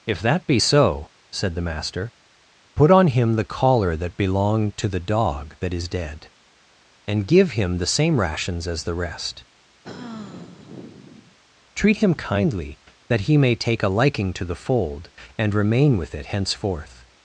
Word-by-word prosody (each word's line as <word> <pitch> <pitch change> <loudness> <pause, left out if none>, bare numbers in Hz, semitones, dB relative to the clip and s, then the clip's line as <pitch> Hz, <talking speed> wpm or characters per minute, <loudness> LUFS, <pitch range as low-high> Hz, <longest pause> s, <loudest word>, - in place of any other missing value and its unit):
"If - - -2
that - - 0
be - - +3
so," - - +3 0.2
said 95 -5 -4
the 85 -1 -4
master, 80 -2 -6 0.6
"put 150 +6 +7
on 190 -1 +8
him 120 -4 +2
the 110 -1 0
collar 115 -11 +1
that 90 +1 -7
belonged 100 +1 0
to 110 - -2
the 95 -2 -4
dog 85 -6 -3
that 90 -1 -5
is 85 0 -6
dead, 80 -3 -9 0.8
and 105 -1 -2
give 180 - +5
him 90 -6 -2
the 90 - -4
same 150 - +2
rations 85 -1 -4
as 85 -2 -5
the 85 - -5
rest, 85 -2 -7 2.3
treat 205 +1 +3
him 210 -6 +3
kindly 95 - -3 0.3
that - - +1
he 150 +9 +3
may 125 -5 +4
take 115 -1 -2
a 105 - +2
liking 100 -2 +1
to 100 - -7
the 90 -1 -6
fold, 95 - -3 0.3
and 105 -2 0
remain 115 +6 +3
with 80 -6 -7
it - - -10
henceforth." 90 - -5
100 Hz, 160 wpm, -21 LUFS, 85-115 Hz, 2.3 s, on